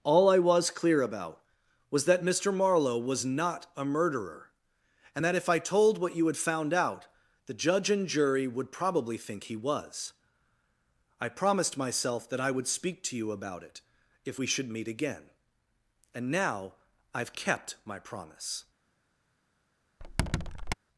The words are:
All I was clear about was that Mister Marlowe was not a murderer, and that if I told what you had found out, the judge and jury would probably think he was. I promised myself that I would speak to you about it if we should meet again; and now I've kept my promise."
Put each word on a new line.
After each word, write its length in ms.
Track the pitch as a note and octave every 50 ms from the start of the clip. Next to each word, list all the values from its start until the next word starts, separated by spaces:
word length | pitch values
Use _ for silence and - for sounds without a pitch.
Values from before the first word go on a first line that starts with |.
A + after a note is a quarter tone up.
| _
All 280 | D3 D3+ F3 F#3+ G3
I 80 | F#3+ F#3
was 320 | F3 F3 F3 F3 E3+ -
clear 320 | - - - E3+ D#3+ D3 B2+
about 400 | G#2+ G#2+ G2+ F2+ E2 D#2 _ _ _ _ _ _ _ _ _ _ _
was 140 | C#3 D3 C#3+
that 180 | F3 F3+ F3+ E3+
Mister 280 | F3+ F3+ - - G3+
Marlowe 460 | G3 F#3 F#3+ F#3+ F#3 E3 C#3+ B2+ A#2+
was 260 | A#2+ A#2 C3 C3+ A#2 -
not 440 | C3 C3 C#3+ E3 F3 E3 - - _ _
a 80 | D3 C#3
murderer, 640 | C#3 C#3 D#3 F3 F3 C#3+ B2 G2 E2+ D#2 D2 - _ _ _ _ _ _ _ _ _ _ _ _ - _
and 100 | C#3+
that 140 | D#3 E3+ F3
if 140 | F3+ - -
I 80 | E3+ E3
told 400 | E3 - F3+ G#3 G#3+ A3 G#3+ E3+
what 180 | F3+ F3 E3+
you 100 | E3 E3
had 120 | D#3+ D3 -
found 340 | - E3 D#3+ D#3+ D#3 D3
out, 340 | E3+ F3+ E3 B2 G2 F#2 - - _ _ _ _ _ _ _
the 100 | - B2
judge 360 | G2+ - D#3 F#3 G3+ F#3+ G3
and 180 | G#3 G3+ F#3+ D#3
jury 400 | C3 D3+ D3 C#3 C3+ C3+ C3+ B2+
would 240 | A#2 B2+ C3+ C#3
probably 460 | - - E3+ F#3+ F3+ D#3+ A#2+ A#2 A2+ A2
think 260 | - - G#2+ G2 -
he 120 | - A#2
was. 580 | A2 A2 C#3 D3 A#2 E2 D#2 - - - - _ _ _ _ _ _ _ _ _ _ _ _ _ _ _ _ _ _ _ _ _ _
I 80 | B2 A#2
promised 480 | - - F3+ G3 G3 F#3+ D#3+ - -
myself 540 | C3+ C3+ B2 A2 - - C3 A#2+ A#2 - -
that 100 | C3 B2+
I 100 | C3 C3+
would 180 | C3 C3 B2 -
speak 340 | - - - F#3 E3+ - -
to 120 | - C3
you 140 | A#2 A2 G#2+
about 320 | G#2 G2 G2+ G2 F2+ E2+
it 200 | E2 D#2 _ - _ _ _ _ _ _ _ _ _
if 160 | C3 A#2+
we 80 | - C3
should 240 | B2 - - C3+ A#2
meet 180 | A2 A2+ A2
again; 440 | A2+ A2 A2+ D3+ C#3 G#2+ D#2 D2 _ _ _ _ _ _ _ _ _ _ _ _ _ _ _ _ _ _
and 160 | B2 B2 B2+
now 440 | D3+ F#3 G3 D#3+ A#2 G2+ F#2+ F#2+ - _ _ _ _ _ _ _ -
I've 180 | B2+ A#2+ - -
kept 440 | - - G3+ D3 - - - - _ _
my 140 | A2 G2+
promise." 680 | F#2 - - A#2+ G2+ F2 D#2 - - - - - - - _ _ _ _ _ _ _ _ _ _ _ _ _ _ _ _ _ _ _ _ _ _ _ _ _ _ _ - - - - - - - - - - - - - - - _ _ _ _